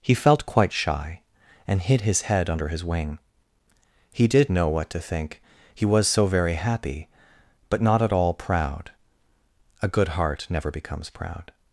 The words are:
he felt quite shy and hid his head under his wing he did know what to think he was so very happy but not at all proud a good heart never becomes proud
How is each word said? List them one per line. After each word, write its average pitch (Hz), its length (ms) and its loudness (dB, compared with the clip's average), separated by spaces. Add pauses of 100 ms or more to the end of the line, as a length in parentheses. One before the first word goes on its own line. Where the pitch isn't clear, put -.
he - 140 2
felt 147 300 4
quite 101 280 2
shy 76 480 -4 (460)
and 98 140 0
hid 123 200 2
his 101 220 0
head 90 260 0
under 78 200 -2
his 82 140 -6
wing 80 360 -4 (920)
he 117 160 2
did 139 240 4
know 87 200 2
what 78 220 -2
to 85 80 -6
think 80 420 -8 (340)
he 107 100 -2
was 104 220 4
so 107 180 2
very 87 300 0
happy 78 540 -6 (600)
but - 120 0
not 110 200 4
at 107 120 2
all 87 200 2
proud 80 580 -4 (920)
a 101 60 -2
good 95 220 0
heart 78 400 -4
never 78 220 -4
becomes 78 380 -10
proud 85 420 -12 (220)